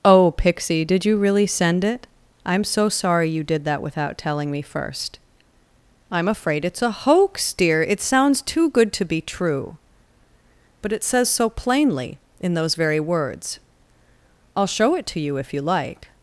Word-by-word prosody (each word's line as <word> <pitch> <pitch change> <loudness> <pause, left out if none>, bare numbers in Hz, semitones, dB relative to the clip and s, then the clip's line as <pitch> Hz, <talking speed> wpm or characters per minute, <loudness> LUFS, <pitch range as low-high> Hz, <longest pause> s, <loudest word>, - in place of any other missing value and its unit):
"Oh, 185 -3 +8
Pixie, 170 -2 0
did 185 +2 +1
you 215 0 +3
really 200 0 +3
send 180 -1 +1
it? 240 +4 -2 0.4
I'm 185 +3 +1
so 210 0 +1
sorry 170 -4 +1
you 160 -1 -3
did 155 -1 -3
that 145 -2 -2
without 150 -1 -5
telling 150 -1 -4
me 145 0 -4
first. 65 - -7 0.9
I'm 175 +1 -1
afraid 170 -7 -1
it's 180 - -5
a 240 -1 +1
hoax, 340 - +3
dear! 160 -4 +3
It 205 +4 -1
sounds 270 +1 +3
too 325 +3 +1
good 230 -6 +3
to 200 - -1
be 160 -2 -3
true!" 160 -3 -4 1.0
"But 210 +1 -4
it 220 - -4
says 250 -1 +3
so 235 -2 +3
plainly 250 - -1 0.2
in 180 -1 -2
those 160 -1 0
very 155 -2 +1
words. 155 -3 -4 1.0
I'll 200 +1 +1
show 220 - +2
it 335 - -5
to 175 - -5
you 145 -2 -4
if 135 0 -8
you 140 - -3
like. 180 +5 -3
180 Hz, 175 wpm, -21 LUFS, 160-215 Hz, 1.0 s, Oh